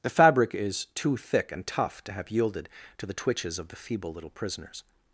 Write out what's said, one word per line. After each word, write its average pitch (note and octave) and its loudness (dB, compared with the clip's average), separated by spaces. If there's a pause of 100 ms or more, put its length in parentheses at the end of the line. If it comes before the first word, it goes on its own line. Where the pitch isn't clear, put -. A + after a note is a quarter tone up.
The C3 -2
fabric C3+ 8
is G2 -4
too C#3+ 0
thick - 0
and - -8
tough - -2
to G2+ -8
have F#2+ -8
yielded G#2+ 0 (260)
to - -8
the F#2+ -8
twitches F2 -2
of E2 -8
the - -16
feeble F#2 -6
little E2 -12
prisoners. - -8 (300)